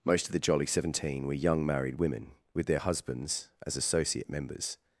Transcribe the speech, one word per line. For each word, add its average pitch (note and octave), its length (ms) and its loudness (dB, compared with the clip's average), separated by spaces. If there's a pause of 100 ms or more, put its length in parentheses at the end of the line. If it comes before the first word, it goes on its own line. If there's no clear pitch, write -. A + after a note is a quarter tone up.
Most - 240 4
of - 60 -4
the E2+ 80 2
Jolly D2 260 4
Seventeen D2 600 -2
were C#2 60 0
young D#2+ 320 2
married C2+ 340 0
women, C2+ 360 -2 (200)
with E2+ 140 0
their D#2 100 4
husbands D2 720 -4 (180)
as C#2 120 -4
associate - 500 0
members. C#2+ 480 -6 (240)